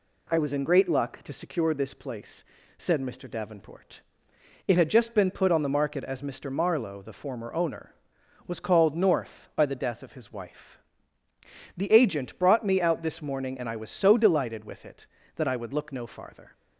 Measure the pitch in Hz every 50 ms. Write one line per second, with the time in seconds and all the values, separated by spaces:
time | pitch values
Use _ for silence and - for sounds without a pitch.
0 | _ _ _ _ _ - 170 165 151 139 143 139 139 139 175 185 190 185 160 135
1 | 120 - - - - - 139 - - - - 175 160 165 156 135 139 131 - _
2 | - 139 120 104 - - - - - _ _ _ _ _ _ - - - 170 139
3 | 135 127 120 - - 113 - 113 107 104 107 101 - - - - _ _ - -
4 | _ _ _ _ _ _ _ _ _ _ _ _ _ - 180 175 165 143 208 226
5 | 233 - - 220 196 185 - - 190 185 170 156 151 139 139 143 151 147 - 143
6 | - 139 135 131 139 139 135 - - 139 131 151 170 180 170 143 113 98 98 101
7 | 95 107 104 - - 143 127 117 117 120 - 160 175 151 107 - - - _ _
8 | _ _ _ _ _ _ _ _ _ - 175 - - - 180 170 165 156 143 165
9 | 185 190 165 120 98 - - - - _ _ - 151 135 135 127 139 123 113 -
10 | 131 120 - 127 113 - - 101 92 - _ - - - - _ _ _ _ _
11 | _ _ _ _ _ _ _ _ - - - - - - _ - 196 - 208 233
12 | 262 190 - 147 127 - - _ 180 180 208 226 - 196 190 185 170 170 160 160
13 | 160 160 - - 156 143 135 135 131 131 131 127 123 117 117 110 110 - - -
14 | - 190 226 226 233 196 165 147 131 117 113 107 107 107 101 - - 107 - -
15 | - _ _ _ _ _ _ - 156 135 131 120 117 110 131 147 - - 139 127
16 | 120 117 - - 101 104 - - - - _ _ _ _ _